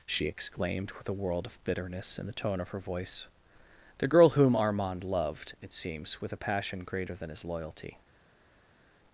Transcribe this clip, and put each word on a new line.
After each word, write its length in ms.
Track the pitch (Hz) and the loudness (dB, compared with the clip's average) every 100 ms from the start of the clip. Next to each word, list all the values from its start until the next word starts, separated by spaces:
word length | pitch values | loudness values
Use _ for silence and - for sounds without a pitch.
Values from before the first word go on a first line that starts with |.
she 200 | - - | -2 0
exclaimed 640 | 78 - - - 90 95 98 - | 0 -2 -6 -2 -2 -2 -6 -8
with 100 | - | -6
a 60 | |
world 340 | 98 95 87 90 | -2 -2 -2 -4
of 180 | - | -8
bitterness 520 | - 92 92 90 - - | -4 -2 -4 -6 -4 -4
in 80 | 98 | -6
the 60 | |
tone 260 | - 107 95 | -4 -2 -2
of 100 | 87 | -4
her 80 | 101 | -6
voice, 480 | 95 90 92 - - _ - - - - - - | -4 -4 -4 -6 -8 _ -20 -20 -20 -20 -20 -2
"the 80 | 135 | 4
girl 240 | 165 165 | 10 10
whom 240 | 147 135 | 10 6
Armand 480 | 117 107 104 95 92 | 6 4 2 0 -2
loved, 500 | 95 90 78 - - - | 0 0 0 -4 -12 -14
it 140 | 85 | -8
seems, 440 | - 92 78 - - | -4 -4 -4 -6 -6
with 140 | 107 | -6
a 40 | 101 | -4
passion 460 | - 101 - 95 | -2 -2 -2 -6
greater 300 | 87 95 90 | -6 -4 -4
than 160 | 90 85 | -6 -8
his 160 | 76 | -8
loyalty. 540 | 85 85 78 - - - _ - _ _ _ _ _ _ _ _ _ | -6 -6 -6 -10 -12 -14 _ -20 _ _ _ _ _ _ _ _ _